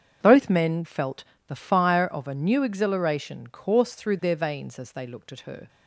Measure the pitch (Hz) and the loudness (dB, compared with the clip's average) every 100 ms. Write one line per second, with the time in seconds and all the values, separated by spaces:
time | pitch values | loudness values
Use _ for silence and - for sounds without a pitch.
0 | _ _ 202 269 - 175 165 165 170 - | _ _ 8 8 6 2 2 -2 -6 -6
1 | 135 - - _ _ 135 - 185 180 175 | -6 -6 -18 _ _ -16 0 2 4 2
2 | 180 147 135 139 165 262 269 196 208 190 | 2 -4 -8 -4 0 0 0 -2 -2 0
3 | 170 147 - 135 120 - - 226 233 - | 0 -2 -6 -14 -14 -10 0 2 2 -4
4 | 214 190 180 165 160 143 135 127 123 - | -4 -2 -2 -2 -4 -6 -10 -12 -14 -12
5 | 127 120 - 127 - 117 - _ | -12 -14 -16 -18 -14 -16 -16 _